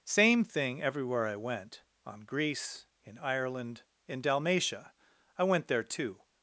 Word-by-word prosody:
"Same 225 Hz, +3 st, +7 dB
thing 140 Hz, -, -2 dB
everywhere 130 Hz, -5 st, -1 dB
I 105 Hz, -, -3 dB
went, 120 Hz, +2 st, -7 dB, 0.2 s
on 105 Hz, 0 st, -14 dB
Greece, 140 Hz, +6 st, -3 dB, 0.2 s
in 110 Hz, +1 st, -19 dB
Ireland, 130 Hz, -3 st, -3 dB, 0.2 s
in 130 Hz, -1 st, -7 dB
Dalmatia 150 Hz, +6 st, +1 dB, 0.4 s
I 180 Hz, -, +2 dB
went 180 Hz, -4 st, +3 dB
there, -, -, +1 dB
too. -, -, -5 dB
130 Hz, 140 wpm, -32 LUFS, 120-155 Hz, 0.4 s, Same